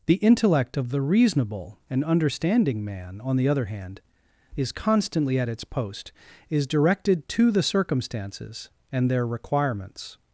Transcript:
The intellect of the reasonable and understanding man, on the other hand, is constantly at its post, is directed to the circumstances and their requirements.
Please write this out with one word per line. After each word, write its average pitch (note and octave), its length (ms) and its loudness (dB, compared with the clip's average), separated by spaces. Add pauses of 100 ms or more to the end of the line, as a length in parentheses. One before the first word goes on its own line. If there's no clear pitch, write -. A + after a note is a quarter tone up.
The E3 80 6
intellect G#3 600 4
of B2+ 120 -2
the C#3 120 -2
reasonable C3+ 760 0 (120)
and C3 140 0
understanding D#3+ 800 2
man, F#2+ 400 -10
on C3 140 0
the C3 100 2
other C#3 180 0
hand, G2 360 -10 (540)
is C3 160 -4
constantly D#3+ 680 0
at A#2+ 120 0
its A2+ 140 -8
post, - 480 -8 (380)
is D3 160 0
directed E3 640 2
to A#3 220 4
the G3+ 100 2
circumstances A2 1080 -4 (220)
and B2+ 180 2
their B2 160 0
requirements. A#2 920 -4 (140)